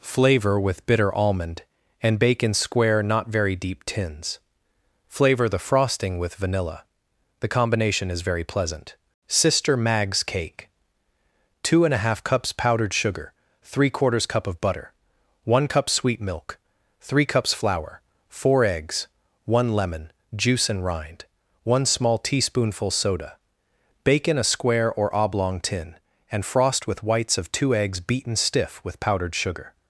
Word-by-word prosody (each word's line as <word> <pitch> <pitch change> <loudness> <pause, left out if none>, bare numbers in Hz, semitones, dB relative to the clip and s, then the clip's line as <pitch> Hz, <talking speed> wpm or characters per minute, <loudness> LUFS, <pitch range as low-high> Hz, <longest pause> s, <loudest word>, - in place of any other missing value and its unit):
Flavor 130 -6 +3
with 95 -4 -3
bitter 110 -5 +3
almond, 95 -5 -1 0.4
and 110 -1 +2
bake 120 +1 +3
in 115 -2 +2
square, 110 +1 +2
not 110 +2 -1
very 105 -3 +1
deep 95 +1 -8
tins. 80 -7 -6 0.7
Flavor 135 -4 +3
the 100 -4 -2
frosting 105 -2 0
with 85 0 -6
vanilla. 95 -5 -4 0.6
The - - -3
combination 110 -5 +1
is 85 -1 -5
very 85 -2 -2
pleasant. - - -6 0.3
SISTER 155 -3 +4
MAG'S 110 -4 +1
CAKE. - - -7 0.9
Two 165 +1 +5
and 155 - +2
a 120 -6 0
half 110 -3 -1
cups 130 0 0
powdered 115 -5 0
sugar. - - -1 0.3
Three 140 +1 +1
quarters 120 -6 +1
cup - - -3
of 90 -4 -6
butter. - - -3 0.5
One 125 +5 +3
cup 145 -1 +1
sweet 120 -4 +1
milk. 90 -5 -8 0.4
Three 145 +2 +2
cups - - +2
flour. - - -4 0.3
Four 135 -1 +3
eggs. 80 -5 -2 0.4
One 120 0 +2
lemon, 85 -6 -4 0.2
juice 120 +3 +3
and 95 -5 -4
rind. 80 -2 -7 0.4
One 125 +4 +2
small 115 -3 +3
teaspoonful 115 -7 -1
soda. 90 -1 -1 0.7
Bake 145 +4 +3
in 160 - +2
a 130 - 0
square 115 0 +2
or 105 0 -1
oblong 95 -3 -1
tin, 85 -3 -5 0.4
and 105 -3 -3
frost 130 +4 +2
with - - -6
whites 115 +1 +1
of 85 -3 -7
two 135 -3 +1
eggs 100 -3 -1
beaten 120 +3 -3
stiff - - 0
with - - -10
powdered 90 -5 -2
sugar. - - -4
110 Hz, 150 wpm, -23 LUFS, 95-125 Hz, 0.9 s, Two